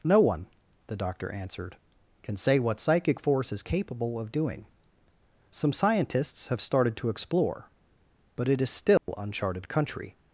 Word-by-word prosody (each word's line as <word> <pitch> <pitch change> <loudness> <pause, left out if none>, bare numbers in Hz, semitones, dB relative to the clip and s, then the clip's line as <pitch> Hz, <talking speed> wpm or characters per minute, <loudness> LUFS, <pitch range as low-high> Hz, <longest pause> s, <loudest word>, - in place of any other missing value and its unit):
"No 190 +7 +7
one," 95 - +3 0.4
the - - -7
doctor 90 0 -6
answered, 95 -2 -10 0.5
"can 105 - -6
say 135 +8 +4
what 115 -4 0
psychic 160 -2 +3
force 135 -6 +1
is 105 -1 -3
capable 120 - -4
of 110 -1 -8
doing. 155 +1 -3 0.9
Some 145 -2 +1
scientists 185 - +2
have 125 -5 -2
started 125 -3 +3
to 115 - -2
explore, 110 - -1 0.7
but 125 +1 -2
it 135 -1 +3
is 130 - +4
still 200 -3 +3
uncharted 100 -2 -5
country. 155 -3 -3
125 Hz, 150 wpm, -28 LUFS, 105-150 Hz, 0.9 s, No